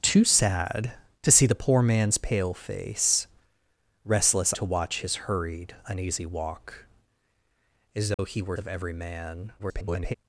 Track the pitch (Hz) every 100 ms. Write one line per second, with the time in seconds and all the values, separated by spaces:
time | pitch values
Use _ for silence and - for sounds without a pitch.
0 | - 196 226 - 104 90 87 113 120 -
1 | _ _ - - 131 110 - 127 120 113
2 | 107 - - 104 90 90 - 98 90 110
3 | - - - _ _ _ _ _ _ _
4 | - 104 - 98 87 - 98 90 82 -
5 | 90 - - 95 85 82 87 - - 95
6 | 92 - 82 87 80 80 - - - _
7 | _ _ _ _ _ _ _ _ _ 107
8 | 107 101 95 110 95 90 101 92 87 85
9 | 85 85 82 82 107 - 98 - 104 90
10 | 87 -